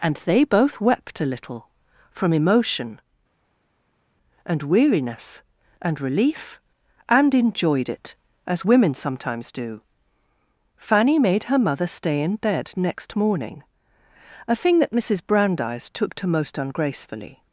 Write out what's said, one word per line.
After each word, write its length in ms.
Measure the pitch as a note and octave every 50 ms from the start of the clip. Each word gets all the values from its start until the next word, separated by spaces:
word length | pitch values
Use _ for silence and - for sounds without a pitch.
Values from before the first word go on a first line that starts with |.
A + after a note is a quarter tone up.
And 140 | F3+ E3 D3
they 280 | - - F3+ F3+ B3 D4
both 380 | - G#3+ G3 B3+ C#4+ - -
wept 400 | G3+ A#3 B3+ - _ - - -
a 40 | D#3+
little, 420 | C3+ C3 A#2 - - B2 A2+ - _ _ _ _ _ _ _ _ _
from 240 | _ - G3 E3+ E3
emotion, 680 | D#3 D3+ F3 G#3 A#3+ A3+ - - - A#2+ A#2 G#2 - _ _ _ _ _ _ _ _ _ _ _ _ _ _ _ _ _ _ _ _ _ _ _ _ _ _ _ _ _
and 160 | - E3+ C#3+
weariness, 800 | C#3+ C#3+ E3+ A3 C#4 D4+ A3+ D#3 B2+ A#2+ A2+ - - - - - _ _ _ _ _ _ _ _
and 180 | - F3 D#3 C#3+
relief, 600 | C#3 C3 C3+ F3+ A#3+ D4 D#4+ - - - - - _ _ _ _ _ _ _ _ _ -
and 260 | A#3 C4 C#4+ C#4+ C4
enjoyed 560 | B3+ A#3+ A#3 - - F#3 D#3+ D3 C3+ B2 -
it, 240 | - _ - - - _ _ _ _ _ _
as 180 | - F3+ E3+ -
women 300 | F#3+ A#3+ B3+ A3+ D#3+ C3
sometimes 560 | - - C#3+ C3 B2 - C3 A#2 A#2 A#2 -
do. 320 | - C3+ A#2+ A2+ A2 G#2+ _ _ _ _ _ _ _ _ _ _ _ _ _ _ _ _ _ _ _ _
Fanny 400 | - - A3 G#3 A3+ C4+ D#4 D#4+
made 260 | B3+ F#3+ F3+ G#3+ -
her 140 | - C4+ C4+
mother 300 | A#3 E3 C#3 D3 F3 E3+
stay 320 | - - - E3+ D3 D3
in 160 | D3 E3+ G#3
bed 340 | - - G#3+ F#3+ C3+ A#2+ - -
next 400 | F#3+ F3+ F3 - - - - -
morning, 480 | G#3 G#3 G#3+ G3+ D#3 A#2 A2 - - - _ _ _ _ _ _ _ _ _ _ _ - - - - -
a 80 | - A#3+
thing 240 | - - F4+ F4 E4
that 140 | C#4+ -
Missus 300 | - A#3 - - G#3+ F#3
Brandeis 680 | _ - G#3 G#3 G3+ G3+ F3+ D#3 B2 A2+ A#2+ A#2+ - -
took 240 | _ - A3 F#3 -
to 120 | - - F3+
most 300 | E3 D#3+ D3 - - D3+
ungracefully. 800 | C3+ C3+ C3 - D#3 C#3+ C3+ - - _ - A2 G#2 - - _ _ _